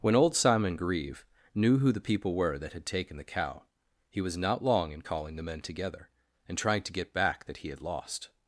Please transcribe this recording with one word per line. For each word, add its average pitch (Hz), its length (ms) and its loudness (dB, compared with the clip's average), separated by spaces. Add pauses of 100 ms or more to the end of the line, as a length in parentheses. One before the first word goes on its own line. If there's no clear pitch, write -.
When 110 140 4
old 160 200 6
Simon 107 400 4
Grieve 87 500 -4 (280)
knew 113 240 6
who 135 140 4
the 107 100 -2
people 101 320 0
were 85 240 0
that 73 160 -8
had 82 140 -10
taken 85 300 -4
the 73 60 -12
cow, 73 420 -6 (440)
he - 100 -4
was 92 160 -2
not 92 280 0
long 98 280 2
in 76 120 -12
calling 78 340 -6
the 82 80 -8
men 80 180 -8
together, 90 480 -8 (380)
and 95 100 -6
trying 104 260 0
to - 100 -10
get 90 200 -6
back 92 320 0
that - 140 -12
he 80 100 -8
had 69 120 -10
lost. - 480 -8 (180)